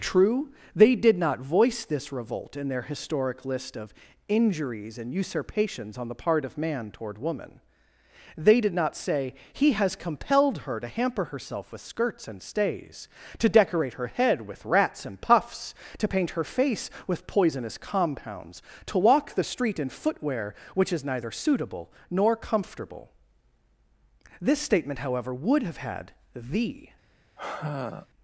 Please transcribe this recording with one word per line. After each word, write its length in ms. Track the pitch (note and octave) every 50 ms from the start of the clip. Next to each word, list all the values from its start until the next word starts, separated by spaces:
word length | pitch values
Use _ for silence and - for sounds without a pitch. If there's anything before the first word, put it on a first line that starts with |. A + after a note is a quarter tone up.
True, 480 | - - - F#3 F#3+ G#3 A#3+ C4 D4+ - - - - - -
they 200 | E3 G#3 B3+ B3+
did 220 | F3+ - A#3 G3+
not 220 | F3 F3 D3+ C3 G2
voice 460 | C3 C3+ D#3 F#3+ A3+ B3+ A3 - -
this 260 | - D#3 C3+ - -
revolt 460 | C#3+ B2+ A#2 A2+ A#2 G2 - - -
in 100 | C#3+ C#3+
their 140 | C#3 C3 B2+
historic 640 | A#2 - D3 - - - E3 C#3 C3 C3 B2 - -
list 320 | C3 C3 B2+ - - -
of 160 | B2+ B2+ B2 - - - - - _ _
"injuries 720 | - G#3 A3 A#3 A3 F3 D3+ D3+ B2+ A#2 G#2+ G#2 A2+ A2
and 160 | B2 A2+ A#2+ C3+
usurpations 840 | F#3 F#3+ - - D#3+ C3+ - - G#3+ G#3+ G#3 - - G#2+ A2 G#2
on 100 | B2 A#2+
the 80 | A#2 B2
part 280 | - - E3+ D#3+ D#3 C3
of 140 | C3 -
man 340 | D3+ D#3 E3 D3+ B2 A2+ G#2+
toward 260 | - - A2+ G#2+ G2+
woman." 440 | G#2 A#2+ E3 D#3 A2+ - - - - _ _ _ _ _ _ _ _ _ _ _ - - - -
They 240 | - D#3 G3+ A3+ B3
did 120 | G#3 G3+ E3+
not 220 | F3 D#3+ D3+ -
say, 400 | - - - D#3+ C#3+ C3+ B2+ - - - -
"He 220 | - - C#4 D4+ A3
has 220 | G3 G#3 F#3+ -
compelled 640 | - - F3+ D#3 - - - C#4 C#4 D4 C#4+ A3 D3
her 200 | - C#3 A#2+ A2
to 80 | A#2
hamper 380 | A#2+ - - B3 B3+ B3 G#3+ E3+
herself 480 | - - B2+ - - B2 G2+ F#2+ -
with 80 | A#2 A2
skirts 480 | - - - - A#3 A#3+ - - - -
and 140 | G#2 F#2
stays, 680 | - - - G#3 G#3 F#3 A#2+ F#2+ - E2 - - - _ _ - - - - -
to 80 | - G#3+
decorate 460 | D#3 A3 G3 - - E3 D3 B2+ -
her 120 | - B2
head 360 | A#2 - - B3+ B3+ F#3 A#2+
with 220 | A2 G2 - - -
rats 400 | G#2+ D3 G3 F#3+ C#3+ - - -
and 160 | A#2+ G2 F#2+
puffs, 540 | - - A#3+ G#3 - - - - - - - - - - - -
to 100 | -
paint 240 | G3 - F#3+ F3+ E3
her 140 | - E3+ D3+
face 460 | - - - C4+ C#4+ A3+ - - - - - -
with 200 | - F3+ - -
poisonous 520 | - - G#3 F#3 E3 B2+ C3+ A#2+ A2 - -
compounds, 840 | - - - G3 F3+ D#3 C#3+ - - A#2 G#2 F2+ F2 E2+ F2+ - - - - - -
to 120 | - - F#3+
walk 360 | F#3 A3 C4 D4 - - -
the 80 | -
street 360 | E3+ - - - B3 A3+ F#3+ -
in 100 | C#3 C3
footwear 680 | - - - D#4 D#4 - D3+ D3 C3+ A#2 G#2 G#2 - - - - -
which 180 | F#3+ F#3+ -
is 100 | F#3 D3+
neither 280 | B2+ C#3+ C3 B2+ A2+ A2+
suitable 600 | - - - D#4 C#4+ F#3+ C#3 G2+ - F2 E2+ _ _ - - _
nor 260 | F3 F#3 G3+ A3 A3+
comfortable!" 760 | A3 - - A3+ G#3 F#3 - - - G2 - - - - - _ _ _ _ _ _ _ _ _ _ _ _ _ _ _ _ _ _ _ _ _ _ _ - - -
This 180 | E3+ A#3 D4+ -
statement, 400 | - - A3 F3 - C#3 C#3+ -
however, 340 | C#3 C3+ B2+ B2 A2+ B2+
would 300 | B2+ B2+ C#3+ G3+ C#4 D4+
have 160 | C4 E3+ - -
had 340 | - A#2+ F#2+ F#2 F2+ - _ _ _ _ _
the 560 | B2 A#2 B2 D3 A3 A#3+ F3+ G2 F#2 - - _ _ _ _ _ _ _ _ _ - - - - - D3+ D3+ D3 C#3 C3 A2 - - - _ _ _